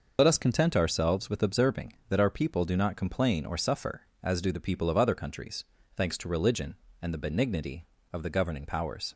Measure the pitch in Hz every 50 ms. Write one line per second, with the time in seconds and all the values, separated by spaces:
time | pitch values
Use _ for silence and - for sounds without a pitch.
0 | _ _ _ - 139 160 160 - - 131 113 - 160 170 - 98 82 78 - -
1 | 82 82 90 98 - - 104 - 110 98 98 117 123 135 - - - - - -
2 | _ - 95 95 101 98 - - 151 160 - 90 87 82 90 92 101 104 104 -
3 | 98 90 - - 131 127 98 80 69 - 87 90 - - 139 - - - - -
4 | _ _ _ _ - 90 92 87 87 95 82 - - - 90 - 85 82 80 98
5 | 123 117 95 - - 73 - - - - - - - _ _ _ _ _ _ -
6 | 95 85 - - - 87 87 80 85 117 123 - 73 - 87 _ _ - - _
7 | - 85 80 76 - 76 76 95 139 127 98 80 71 71 67 80 - _ _ _
8 | _ _ - 85 78 82 78 95 92 85 78 69 71 - - 80 82 78 53 -
9 | - - -